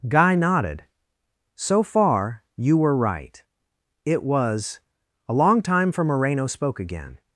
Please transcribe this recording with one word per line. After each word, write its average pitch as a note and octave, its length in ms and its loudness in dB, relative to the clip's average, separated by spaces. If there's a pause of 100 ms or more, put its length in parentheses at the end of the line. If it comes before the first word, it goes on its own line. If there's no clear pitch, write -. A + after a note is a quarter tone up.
Guy E3 280 4
nodded. E3 480 0 (720)
"So G#3 280 0
far, A#2 600 0 (140)
you C3 180 2
were D#3 200 2
right." F#2+ 480 -4 (600)
It D#3+ 200 -2
was A#2+ 560 -2 (500)
a A#2 40 -2
long F#3 280 4
time F3+ 300 0
for E3+ 120 -2
Moreno C3+ 440 0
spoke C3+ 320 -6
again. E2 420 -10 (140)